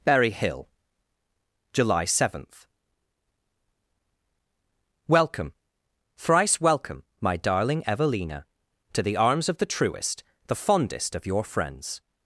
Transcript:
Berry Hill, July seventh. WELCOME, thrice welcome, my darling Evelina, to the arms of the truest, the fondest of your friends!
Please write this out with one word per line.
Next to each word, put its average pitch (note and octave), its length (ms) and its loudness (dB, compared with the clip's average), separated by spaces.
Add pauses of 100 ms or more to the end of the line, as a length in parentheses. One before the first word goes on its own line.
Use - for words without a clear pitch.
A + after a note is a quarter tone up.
Berry B2+ 280 4
Hill, D#2+ 360 -4 (1040)
July G2 320 2
seventh. - 600 -4 (2500)
WELCOME, D3+ 460 2 (640)
thrice F3+ 420 2
welcome, D3 440 0 (180)
my F2+ 160 0
darling G#2+ 480 0
Evelina, G2+ 600 -2 (480)
to A2 100 2
the G#2 120 0
arms B2 320 2
of F3 120 -4
the G#3 80 0
truest, - 560 -4 (240)
the B2 80 -2
fondest D3+ 580 0
of F2+ 140 -6
your G2 160 0
friends! C2+ 580 -6 (240)